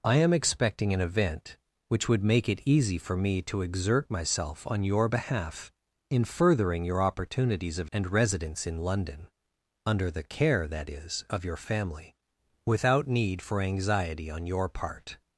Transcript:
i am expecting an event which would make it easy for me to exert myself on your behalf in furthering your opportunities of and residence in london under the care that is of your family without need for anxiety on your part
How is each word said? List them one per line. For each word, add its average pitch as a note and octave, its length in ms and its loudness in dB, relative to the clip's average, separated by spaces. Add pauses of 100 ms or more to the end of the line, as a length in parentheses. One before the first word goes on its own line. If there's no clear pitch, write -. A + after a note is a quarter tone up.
i A2+ 120 4
am E3 180 4
expecting G#2+ 600 0
an F#2+ 80 2
event F2+ 560 -2 (300)
which A2+ 220 0
would A2 140 4
make A2 260 4
it G2+ 160 -2
easy C3 320 4
for - 180 -4
me F#2+ 280 0
to - 180 -4
exert F#2 480 0
myself E2 560 -4
on G2+ 180 -2
your G#2 240 2
behalf A2+ 680 -4 (360)
in B2 140 4
furthering G#2 640 2
your F2+ 160 0
opportunities F#2 800 0
of E2 140 -6
and G2 180 -2
residence F#2+ 540 0
in E2 140 -4
london F2 480 -4 (580)
under F#2+ 240 0
the D#2+ 140 -6
care B2+ 440 0
that D2+ 220 -6
is D2 400 -10
of F#2 160 -4
your E2 120 -4
family F2+ 580 -6 (500)
without B2+ 420 2
need A2 360 0
for G2+ 180 -2
anxiety F#2+ 680 -2
on E2 160 -6
your F#2 220 -2
part - 500 -10 (180)